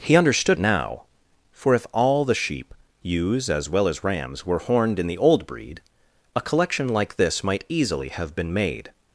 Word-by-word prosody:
He 155 - +5
understood 170 +3 +5
now, 100 - 0 0.5
for 130 -2 +2
if 120 - -1
all 135 +5 +3
the 130 - +2
sheep, 65 -4 -4 0.3
ewes 90 +9 -1
as 75 0 -2
well 100 +4 +2
as - - -6
rams, 75 -8 -4
were 90 -1 -1
horned 115 -4 +1
in 90 - -1
the 85 +1 -5
old - - +5
breed, - - -14 0.5
a - - -1
collection 155 -3 0
like 105 -4 -2
this - - +1
might 95 0 -2
easily 140 - -1
have 80 +2 -8
been 85 -1 -5
made. 100 0 -3
100 Hz, 185 wpm, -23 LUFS, 85-130 Hz, 0.5 s, He